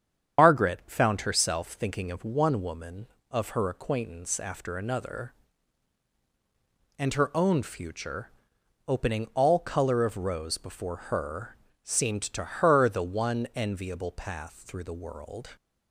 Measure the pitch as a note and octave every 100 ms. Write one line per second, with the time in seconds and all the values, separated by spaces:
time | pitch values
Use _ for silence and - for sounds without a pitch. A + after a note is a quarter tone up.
0 | _ _ _ - E3 C#3+ F#2+ F2 - -
1 | A#2 G2+ - - - E2 F2 - G#2+ G#2
2 | F2+ F2 A2+ C3 D#3 A#2+ F2+ E2 E2+ F2+
3 | A#2 _ _ B2 G#2+ A#2+ F#2+ - - C3
4 | A2+ E2+ F2+ - G2 F2+ - F2 G#2+ B2+
5 | - - B2 _ _ _ _ _ _ _
6 | _ _ _ _ _ _ _ _ _ -
7 | C#3 C3+ C#3+ D#3+ F#3+ D#3+ G#2+ - E2 -
8 | - D2+ A2+ _ _ _ _ _ - C3
9 | A#2+ G#2+ A2+ - C#3 E3+ - D3+ C3+ A#2+
10 | A#2 G2+ F#2 E2+ D#2+ - F#2 - F2+ E2+
11 | - F#2+ D2 E2 A#2 - _ _ - -
12 | A#2+ G#2 - - E2+ - E3+ C#3+ B2 G2
13 | F2 G2+ A#2 A#2+ A#2+ B2+ G#2+ F#2+ F#2 F2
14 | F2+ - - E2+ D#2 - - F#2 F2 F2
15 | E2 D2+ D2 A2 C3 - _ _ _